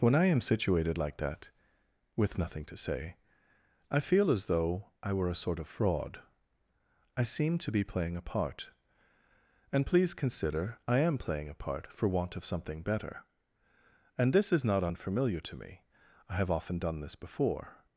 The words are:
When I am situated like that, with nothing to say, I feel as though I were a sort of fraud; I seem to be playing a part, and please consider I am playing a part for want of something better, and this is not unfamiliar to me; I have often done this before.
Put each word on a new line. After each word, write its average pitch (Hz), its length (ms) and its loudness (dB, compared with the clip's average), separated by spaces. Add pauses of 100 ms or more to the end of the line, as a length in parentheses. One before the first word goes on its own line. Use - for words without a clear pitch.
When 120 140 6
I 170 100 6
am 165 160 4
situated 82 560 2
like 76 200 -2
that, - 340 -4 (640)
with 107 240 2
nothing 80 260 -4
to - 120 -12
say, 78 400 -6 (760)
I 143 80 2
feel 190 320 2
as 104 160 0
though 85 380 0 (180)
I 101 100 -2
were 92 160 2
a 87 160 -4
sort 85 140 -2
of 78 80 -8
fraud; 80 520 0 (960)
I 123 80 0
seem 156 360 0
to - 120 -4
be 104 120 2
playing 87 340 -2
a 87 40 -4
part, - 500 -4 (1000)
and 139 140 2
please 180 300 4
consider 90 720 -2
I 123 140 2
am 156 180 0
playing 76 300 -4
a 78 40 -12
part - 400 -8
for 107 160 0
want 90 260 -2
of 90 80 -8
something 80 380 -6
better, 104 460 -6 (920)
and 127 140 4
this 190 220 4
is 143 100 2
not 98 240 4
unfamiliar 95 540 0
to - 160 -10
me; 58 260 -16 (480)
I 92 60 -4
have 90 160 2
often 85 260 0
done 80 220 -2
this 76 160 -8
before. - 680 -4 (120)